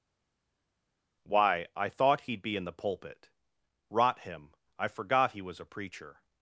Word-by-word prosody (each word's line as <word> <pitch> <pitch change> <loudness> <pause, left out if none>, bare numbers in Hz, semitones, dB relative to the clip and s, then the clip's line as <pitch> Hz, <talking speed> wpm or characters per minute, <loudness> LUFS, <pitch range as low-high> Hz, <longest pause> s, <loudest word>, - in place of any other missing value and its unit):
"Why, 105 -4 +3
I 100 -1 -2
thought 140 +5 +3
he'd 115 -7 -6
be 105 -2 -2
in 95 - -4
the 85 - -8
pulpit." - - -8 0.6
Rot - - +3
him, 75 0 -14 0.2
I - - -1
forgot 130 -1 +2
he 100 - -11
was 90 -3 -12
a - - -14
preacher. 100 -3 -13
100 Hz, 150 wpm, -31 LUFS, 90-125 Hz, 0.6 s, Why